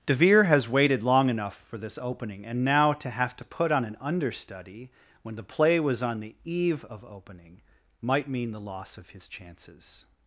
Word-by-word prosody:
DeVere 190 +9 +6
has 145 -7 +4
waited 135 -1 +3
long 130 +1 +4
enough 105 -5 -5
for 115 - -11
this 110 0 -10
opening, 120 -5 -8
and 120 +3 -4
now 145 +2 +5
to 145 -3 -7
have 125 +1 -3
to - - -15
put 170 -1 -2
on 140 -5 +2
an 110 -1 -11
understudy 125 - -6 0.3
when 110 -1 -12
the 115 - -12
play 165 +1 +3
was 135 -6 -1
on 120 -3 -3
the 110 +1 -13
eve 170 -2 -2
of 110 -4 -15
opening, 95 -4 -20 0.4
might 135 +4 -1
mean 120 -4 -5
the 110 - -11
loss 95 -2 -12
of 90 - -20
his 95 -3 -16
chances. 85 -4 -13
125 Hz, 195 wpm, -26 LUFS, 105-145 Hz, 0.4 s, DeVere